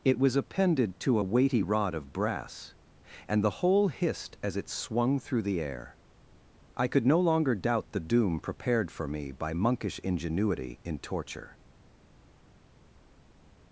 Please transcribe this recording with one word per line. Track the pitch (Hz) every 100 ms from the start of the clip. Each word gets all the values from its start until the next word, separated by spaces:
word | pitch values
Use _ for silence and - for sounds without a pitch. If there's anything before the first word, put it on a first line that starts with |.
It | 135 117
was | 135
appended | 131 - - 190 147 110 -
to | - 110
a |
weighty | 95 117 135 120
rod | 90 107 101
of | 78 69
brass, | 90 107 87 55 - - - - - - - -
and | 104
the | 101 -
whole | 180 196 202
hissed | - 170 - - -
as | 104
it | 92 -
swung | - - 113 120 139
through | - 120
the | 101 90
air. | 73 64 60 - - - - - - - - -
I | 127
could | 143 120
no | 165
longer | 180 160 139
doubt | 107 117 117 -
the | 95
doom | 80 120 104 82
prepared | - 87 - 120 90
for | - 76
me | 76 69
by | 65 78
monkish | 85 113 123 98 -
ingenuity | 95 90 82 82 107 87 64 60
in | 85 76
torture. | - 90 76 - 53 - - - - - - - - - - - - - - - - - - - - - -